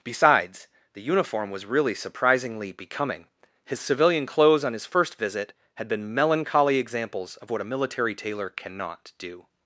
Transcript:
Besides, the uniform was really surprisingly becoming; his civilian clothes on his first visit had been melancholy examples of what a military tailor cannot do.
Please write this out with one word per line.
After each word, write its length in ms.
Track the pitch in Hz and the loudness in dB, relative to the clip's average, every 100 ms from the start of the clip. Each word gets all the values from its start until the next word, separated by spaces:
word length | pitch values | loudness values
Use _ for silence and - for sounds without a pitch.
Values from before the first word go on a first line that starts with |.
Besides, 640 | - 117 156 123 90 95 - _ _ | -10 4 6 6 2 -14 -20 _ _
the 80 | 101 | -10
uniform 500 | 113 190 - 110 101 | 0 0 0 -4 -4
was 140 | 98 | -6
really 280 | 101 135 135 | 0 0 2
surprisingly 760 | 98 95 - 127 127 127 110 101 | -2 -8 0 4 4 0 -6 -8
becoming; 560 | - 92 - 143 82 82 _ _ _ | -10 -12 -4 -4 -4 -12 _ _ _
his 160 | - 127 | -8 -6
civilian 460 | - 131 165 165 | -2 4 4 2
clothes 380 | 131 - 151 156 | -2 6 6 6
on 100 | 135 | 2
his 120 | 113 | -6
first 300 | - 180 165 | -2 0 0
visit 380 | - 107 101 104 - _ | -2 -4 -4 -8 -12 _
had 120 | - 113 | -12 -4
been 260 | 107 107 | -4 -2
melancholy 640 | 120 156 160 151 147 143 135 | 0 2 0 2 2 4 2
examples 600 | 113 117 113 101 90 - | 0 -6 -6 -6 -8 -12
of 120 | 113 | -6
what 120 | 110 | -6
a 40 | |
military 500 | 104 135 131 - 117 | -4 -4 -4 -2 -4
tailor 340 | 104 107 104 95 | -2 -6 -6 -6
cannot 640 | - 92 95 90 85 - _ | -8 -10 -8 -10 -10 -20 _
do. 280 | 92 90 _ _ | -14 -14 _ _